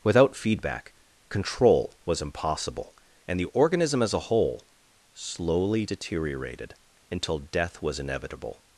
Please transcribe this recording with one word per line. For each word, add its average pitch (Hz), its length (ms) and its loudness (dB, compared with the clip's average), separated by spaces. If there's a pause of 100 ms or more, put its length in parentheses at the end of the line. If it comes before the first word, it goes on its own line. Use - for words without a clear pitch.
Without 120 320 6
feedback, 78 600 -4 (340)
control 95 760 4
was 82 180 -2
impossible, - 720 -6 (320)
and 90 120 -2
the 90 60 0
organism 151 560 2
as 104 140 2
a 82 100 -2
whole 85 400 0 (480)
slowly 92 720 -2
deteriorated 71 920 -6 (360)
until 87 280 -4
death 85 440 -4
was 71 160 -2
inevitable. 67 640 -8 (140)